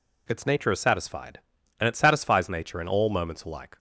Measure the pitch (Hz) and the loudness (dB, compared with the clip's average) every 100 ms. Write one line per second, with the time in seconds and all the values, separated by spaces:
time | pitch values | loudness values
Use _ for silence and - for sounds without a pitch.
0 | _ _ - 117 - 143 - 95 127 98 | _ _ -8 -4 0 0 2 2 2 2
1 | - - 65 - _ _ _ _ 117 - | -2 -12 -12 -18 _ _ _ _ -2 4
2 | 151 151 - 101 87 85 80 87 85 98 | 4 4 2 2 2 -6 -6 -8 -2 2
3 | 107 95 82 80 82 73 67 - | 2 0 -4 -8 -12 -12 -14 -20